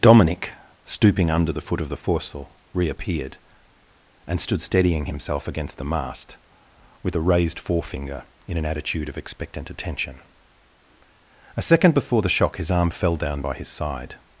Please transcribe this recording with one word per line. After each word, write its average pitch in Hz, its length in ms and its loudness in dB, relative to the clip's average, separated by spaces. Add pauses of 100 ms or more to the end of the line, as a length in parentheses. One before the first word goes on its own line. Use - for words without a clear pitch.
Dominic, 107 520 6 (300)
stooping 95 460 4
under 80 240 2
the 73 80 -6
foot 82 180 -4
of 76 100 -6
the 71 60 -4
foresail, 76 540 -4 (240)
reappeared, 78 640 -4 (880)
and 87 160 -2
stood 95 180 0
steadying 87 460 2
himself 73 420 -4
against 73 300 -8
the 67 80 -10
mast, 71 520 -6 (680)
with 90 120 -4
a 82 60 0
raised 87 380 2
forefinger 69 640 -4 (240)
in 87 100 -4
an 78 80 -2
attitude 78 440 -4
of 82 80 -10
expectant - 520 -10
attention. 69 460 -8 (1400)
A 120 60 -4
second 165 320 6
before 123 300 2
the 92 60 0
shock - 260 2
his 87 160 -4
arm 87 180 4
fell 85 260 0
down 73 280 -4
by 69 100 -4
his - 140 -8
side. 67 480 -6 (240)